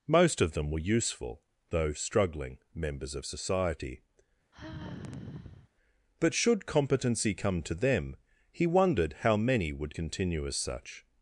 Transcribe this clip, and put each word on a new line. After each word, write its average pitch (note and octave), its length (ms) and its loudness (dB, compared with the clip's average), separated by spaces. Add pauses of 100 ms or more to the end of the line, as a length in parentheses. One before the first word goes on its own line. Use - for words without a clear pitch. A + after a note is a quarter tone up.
Most E3 340 6
of E2+ 120 2
them D2+ 180 -2
were D#2+ 200 -2
useful E2 520 -2 (260)
though D#2+ 240 0
struggling D2+ 640 -2 (180)
members C#2+ 400 -6
of C2+ 100 -8
society, F2 760 -4 (2250)
but E3 160 2
should A#3 320 2
competency B2+ 720 2
come F#2 260 0
to E2+ 140 -6
them, E2+ 400 0 (360)
he E3+ 140 0
wondered E3 540 2
how A2 160 4
many G#2+ 360 2
would D2 220 -6
continue E2 560 -2
as C2+ 80 -6
such. - 500 -8 (160)